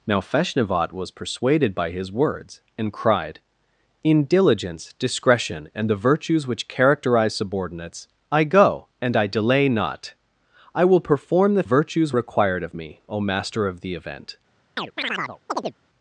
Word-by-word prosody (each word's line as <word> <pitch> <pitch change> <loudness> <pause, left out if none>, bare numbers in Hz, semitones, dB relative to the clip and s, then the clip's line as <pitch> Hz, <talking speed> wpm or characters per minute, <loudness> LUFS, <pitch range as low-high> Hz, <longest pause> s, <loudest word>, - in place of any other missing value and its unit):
Now, - - +2
Feshnavat - - -1
was - - -9
persuaded 130 - 0
by 85 -1 -3
his 95 +1 -7
words, 140 +7 -3 0.2
and 110 -2 -4
cried, - - -1 0.6
'In 155 -1 +4
diligence, 100 - +1
discretion, 120 -11 0
and 110 +1 -3
the 110 - +2
virtues 150 +6 +1
which 120 - -4
characterize 125 -5 +3
subordinates, 90 -5 -7 0.2
I 155 +2 +4
go, 195 +7 +5
and 125 -1 -2
I 105 -3 +3
delay 125 +7 +2
not! 115 -4 -3 0.6
I 170 +3 +3
will 180 -1 +6
perform 170 +7 +2
the 190 -2 +2
virtues 155 +1 +1
required 100 -6 0
of 85 - -9
me, 80 -2 -13
O 105 -1 -5
Master 100 +1 -2
of 90 -2 -8
the 95 -1 -7
Event.' 80 - -13
120 Hz, 140 wpm, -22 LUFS, 95-150 Hz, 0.6 s, will